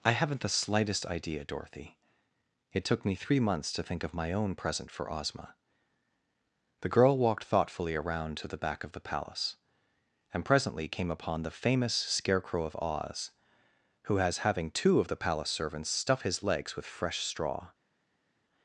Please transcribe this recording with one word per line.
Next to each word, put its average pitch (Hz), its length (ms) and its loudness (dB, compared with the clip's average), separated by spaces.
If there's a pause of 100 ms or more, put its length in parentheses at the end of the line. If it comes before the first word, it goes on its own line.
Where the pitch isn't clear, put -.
"I 117 80 6
haven't 147 300 2
the 104 80 0
slightest 104 560 2
idea, 80 400 -4
Dorothy. 73 520 -10 (760)
It 95 120 0
took - 200 2
me 95 100 2
three 143 240 0
months 98 340 0
to 85 100 -4
think 85 200 -4
of 85 120 -6
my 82 160 -2
own 98 240 0
present - 340 -2
for - 220 -6
Ozma." - 440 -6 (1200)
The 92 100 -4
girl 131 280 8
walked 113 260 2
thoughtfully 85 520 2
around 80 420 -2
to 80 100 -8
the 78 100 -6
back 76 260 -4
of 78 100 -12
the - 60 -12
palace, - 580 -6 (760)
and 87 120 -2
presently 80 420 2
came 87 240 -2
upon 80 320 -4
the 76 80 -4
famous 123 420 2
Scarecrow - 720 0
of 80 140 -4
Oz, 76 540 -4 (720)
who 101 140 2
has 92 220 2
having 90 320 0
two 185 280 6
of 90 80 2
the - 80 -2
palace 78 360 0
servants 76 380 -4
stuff - 340 0
his 90 180 0
legs 92 340 0
with - 100 -8
fresh - 340 -4
straw. - 500 -4 (960)